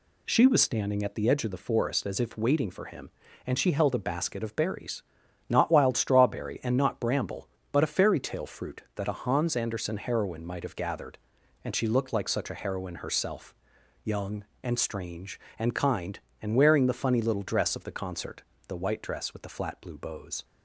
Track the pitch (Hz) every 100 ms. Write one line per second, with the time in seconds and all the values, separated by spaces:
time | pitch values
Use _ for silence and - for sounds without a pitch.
0 | _ _ - - 262 240 - 113 101 101
1 | 101 - 107 139 110 90 - 113 80 -
2 | 101 95 117 - 113 151 104 87 82 76
3 | 69 _ - - - 127 185 147 151 123
4 | 92 87 - 98 107 - 175 - - -
5 | _ _ _ _ _ 123 170 156 135 123
6 | - 127 123 73 71 71 123 123 139 -
7 | 117 135 104 123 - _ _ 143 151 -
8 | 208 165 - 90 76 - 82 - _ -
9 | 95 90 123 139 165 123 117 110 - 107
10 | - 120 101 82 85 90 85 - 85 80
11 | 65 - _ _ _ _ 120 - 110 123
12 | 135 110 98 110 - 87 101 95 92 87
13 | 80 - 85 78 - _ _ _ _ _
14 | 110 104 101 104 - _ - 120 - 98
15 | 90 85 98 - - - 117 - 180 214
16 | 87 101 _ _ 107 113 147 156 127 120
17 | 135 123 113 101 95 110 87 - - -
18 | 95 87 - - _ _ - 90 95 110
19 | - 78 - - - - 87 - 87 76
20 | 80 78 73 - - _